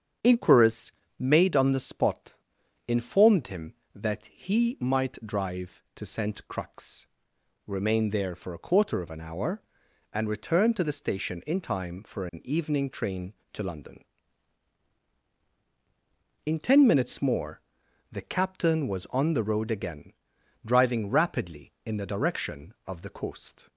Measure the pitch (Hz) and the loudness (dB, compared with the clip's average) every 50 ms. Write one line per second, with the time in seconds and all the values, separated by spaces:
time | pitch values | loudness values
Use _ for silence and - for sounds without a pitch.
0 | _ _ _ _ - 240 247 233 - - 143 123 113 113 - - - - _ _ | _ _ _ _ 4 4 4 4 6 8 8 8 8 6 4 -2 -6 -8 _ _
1 | _ _ _ _ 127 131 147 165 185 190 156 139 135 135 135 135 - - - _ | _ _ _ _ 0 2 4 4 4 4 4 2 2 2 2 0 -2 -6 -2 _
2 | 127 107 92 _ _ - - _ _ _ _ _ _ _ _ _ _ - 120 120 | 0 0 0 _ _ -20 -20 _ _ _ _ _ _ _ _ _ _ -2 -2 -2
3 | 117 - - 190 208 226 214 165 120 - 98 85 80 98 _ _ _ _ _ 101 | -2 0 4 6 6 6 6 4 0 -4 -8 -8 -8 -10 _ _ _ _ _ -4
4 | 107 110 104 - - - _ _ - - 196 233 240 233 254 _ 127 127 135 131 | -4 -4 -4 -4 -8 -20 _ _ -4 0 0 2 2 0 -2 _ -2 0 0 0
5 | 131 131 - - 113 101 107 101 95 92 92 92 92 87 - - _ _ _ - | 0 -2 -6 -10 -8 -4 -2 -2 -2 -2 -4 -6 -6 -8 -12 -20 _ _ _ -8
6 | 107 - - - 104 107 104 - - _ - - 95 - _ - - - - - | -6 -4 -2 -2 -2 -4 -4 -6 -12 _ -8 -8 -8 -8 _ -12 -10 -10 -10 -12
7 | - _ _ _ _ _ _ _ _ _ _ _ _ - 98 95 98 107 113 113 | -14 _ _ _ _ _ _ _ _ _ _ _ _ -6 -4 -2 0 2 2 2
8 | 110 107 101 104 98 92 87 - - 92 85 82 - - 156 202 208 - - 98 | 0 0 0 -2 -2 -2 -6 -8 -10 -10 -10 -10 -4 0 2 2 2 2 -2 -4
9 | 85 80 82 80 80 80 82 87 104 151 202 - _ _ _ _ _ _ _ _ | -4 -6 -8 -10 -10 -8 -6 -4 -4 -4 -4 -6 _ _ _ _ _ _ _ _
10 | _ _ - 110 110 107 107 - - - 156 175 214 233 226 - 165 151 143 - | _ _ -4 -4 -2 -2 -4 -6 -4 0 2 2 4 2 2 0 -2 -2 -2 -4
11 | _ - 101 95 - - 90 87 - - 170 190 - - 110 95 92 87 87 90 | _ -4 -4 -4 -4 -6 -6 -6 -4 -4 -4 -4 -2 -4 -4 -4 -2 -6 -8 -10
12 | - - - 107 92 87 - - - 123 143 165 151 - 147 139 139 135 - - | -12 -10 -8 -6 -6 -6 -8 -10 -6 -2 -2 -2 0 0 -2 -2 -2 -4 -4 -4
13 | 120 101 95 92 90 95 - _ _ _ - - 101 92 85 76 - - - - | -4 -2 -2 -4 -6 -8 -10 _ _ _ -8 -6 -6 -6 -6 -8 -12 -16 -18 -20
14 | _ _ _ _ _ _ _ _ _ _ _ _ _ _ _ _ _ _ _ _ | _ _ _ _ _ _ _ _ _ _ _ _ _ _ _ _ _ _ _ _
15 | _ _ _ _ _ _ _ _ _ _ _ _ _ _ _ _ _ _ _ _ | _ _ _ _ _ _ _ _ _ _ _ _ _ _ _ _ _ _ _ _
16 | _ _ _ _ _ _ _ _ _ 151 160 156 - - 262 294 285 233 165 135 | _ _ _ _ _ _ _ _ _ -4 -4 -2 2 4 8 8 8 8 6 4
17 | 123 - - - 147 135 120 90 76 76 78 _ _ _ _ _ _ _ _ _ | 2 0 -2 -2 0 0 0 0 -2 -6 -10 _ _ _ _ _ _ _ _ _
18 | _ _ - 101 - _ - 185 185 185 _ _ - 165 160 160 147 110 98 95 | _ _ -8 -8 -8 _ -2 -2 -2 -2 _ _ 0 0 2 2 0 -2 -2 -4
19 | - - - 131 143 165 160 131 104 104 110 107 110 110 113 98 - 90 78 73 | -6 -2 -2 0 2 2 0 0 0 0 0 -2 0 -2 -4 -4 -4 -8 -8 -10
20 | 71 - _ _ _ _ _ _ _ _ _ _ - 110 123 127 131 120 123 117 | -14 -20 _ _ _ _ _ _ _ _ _ _ -2 2 4 4 4 4 2 -2
21 | 107 98 113 147 170 170 - 131 98 85 78 76 73 - _ _ _ 113 110 101 | -2 2 2 2 2 2 -2 -4 -6 -6 -10 -16 -16 -20 _ _ _ -6 -4 -4
22 | 98 92 104 101 131 175 170 - - - 78 71 71 92 - _ _ - 92 85 | -4 -4 -4 -2 -2 -2 -2 -4 -8 -8 -8 -10 -12 -16 -18 _ _ -10 -10 -8
23 | 85 95 _ - - 90 - - - - - - - _ _ | -10 -12 _ -6 -8 -8 -6 -6 -8 -8 -10 -10 -20 _ _